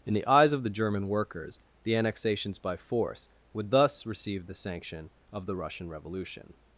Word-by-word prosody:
In 105 Hz, -, -1 dB
the 105 Hz, -, 0 dB
eyes 145 Hz, +2 st, +9 dB
of 140 Hz, -3 st, 0 dB
the 110 Hz, -, -1 dB
German 105 Hz, -1 st, -1 dB
workers, 105 Hz, +1 st, -4 dB, 0.2 s
the 115 Hz, +1 st, +2 dB
annexations 105 Hz, -3 st, 0 dB
by -, -, -4 dB
force -, -, -3 dB, 0.2 s
would 105 Hz, -2 st, -6 dB
thus 140 Hz, 0 st, +5 dB
receive 100 Hz, -4 st, -6 dB
the 95 Hz, -, -11 dB
sanction 85 Hz, -4 st, -9 dB, 0.2 s
of 105 Hz, -3 st, -9 dB
the 100 Hz, -, -4 dB
Russian 90 Hz, -1 st, -7 dB
Revolution. 85 Hz, +4 st, -10 dB
105 Hz, 175 wpm, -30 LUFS, 95-110 Hz, 0.2 s, eyes